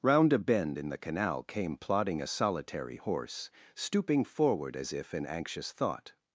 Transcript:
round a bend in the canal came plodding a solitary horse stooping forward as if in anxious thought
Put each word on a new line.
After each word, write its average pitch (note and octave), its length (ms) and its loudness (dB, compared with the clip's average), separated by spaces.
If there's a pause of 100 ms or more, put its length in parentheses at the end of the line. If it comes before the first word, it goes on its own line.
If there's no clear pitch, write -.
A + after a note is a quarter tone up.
round D3 300 6
a B2 60 4
bend F2 420 2
in D2 120 -6
the C#2 80 -4
canal E2 440 -2
came F2 340 -4
plodding G2 460 0
a C#2 60 -4
solitary D2+ 720 -4
horse - 540 -6 (260)
stooping D3+ 500 2
forward F2+ 500 0
as C2+ 160 -4
if C#2+ 220 -6
in D2+ 120 -2
anxious D#2 460 -6
thought F2 400 -4 (220)